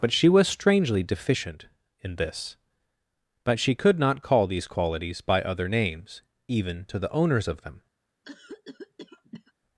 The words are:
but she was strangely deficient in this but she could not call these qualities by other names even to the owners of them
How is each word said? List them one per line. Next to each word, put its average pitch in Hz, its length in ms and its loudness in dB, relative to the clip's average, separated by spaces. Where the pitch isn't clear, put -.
but 117 100 0
she - 160 4
was 185 200 6
strangely 160 560 2
deficient - 640 -4
in 92 180 -8
this - 400 -6
but 117 160 0
she - 160 0
could 196 240 4
not 139 240 0
call 110 240 4
these 90 200 -4
qualities 85 540 -4
by 95 220 0
other 90 260 -4
names 95 540 -4
even 92 400 -4
to 104 120 -6
the 92 120 -2
owners 151 360 0
of 78 140 -6
them - 200 -16